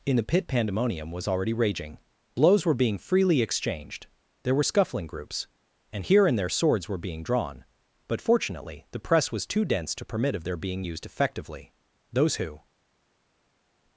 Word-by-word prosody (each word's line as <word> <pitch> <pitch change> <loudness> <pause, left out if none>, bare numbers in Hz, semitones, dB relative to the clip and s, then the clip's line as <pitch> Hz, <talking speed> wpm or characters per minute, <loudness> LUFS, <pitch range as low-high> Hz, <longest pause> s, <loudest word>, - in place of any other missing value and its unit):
In 135 - +1
the 120 - +3
pit 175 - 0
pandemonium 110 - -1
was 90 +2 -6
already 95 +3 0
raging. 100 -9 -2 0.3
Blows 170 - +5
were 160 - +4
being 120 -6 +1
freely 185 - +3
exchanged; 75 -8 -4 0.3
there 130 +1 +1
were 145 - +3
scuffling 185 - +1
groups, - - -7 0.4
and 100 -3 -6
here 200 +1 +7
and 125 -10 +3
there 90 -3 -1
swords 110 - +2
were 95 -5 -5
being 80 -4 -6
drawn, 80 - -3 0.4
but - - -3
fortunately 235 +1 -1
the - - -7
press - - +3
was - - -2
too 215 0 0
dense 85 - -1
to - - -10
permit 125 +6 -1
of 80 - -8
their 90 0 -3
being 95 +2 -5
used 85 -3 -7
effectively. - - -4 0.4
Those - - +3
who 75 -1 -6
110 Hz, 170 wpm, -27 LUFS, 90-145 Hz, 0.4 s, here